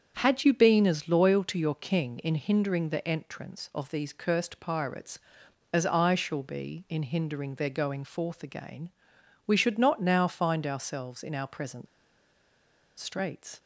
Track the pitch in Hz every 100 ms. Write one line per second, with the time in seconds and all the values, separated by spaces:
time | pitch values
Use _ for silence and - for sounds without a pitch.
0 | _ - 254 269 285 240 226 214 202 151
1 | 165 170 185 196 185 180 156 143 - 185
2 | 127 120 165 160 - 208 196 175 160 156
3 | - 160 - - - - - - 135 151
4 | 147 - - 170 170 - - 160 139 -
5 | - - _ - - _ _ 170 170 170
6 | 175 180 - 147 135 143 139 160 - 160
7 | 135 165 160 147 139 135 143 135 143 139
8 | 139 - 170 - 139 - - 127 170 _
9 | _ _ _ _ - 208 240 214 254 302
10 | 180 180 180 - 170 160 147 135 - 143
11 | 127 123 - 143 135 - 139 127 - _
12 | _ _ _ _ _ _ _ _ _ -
13 | - - 190 131 - -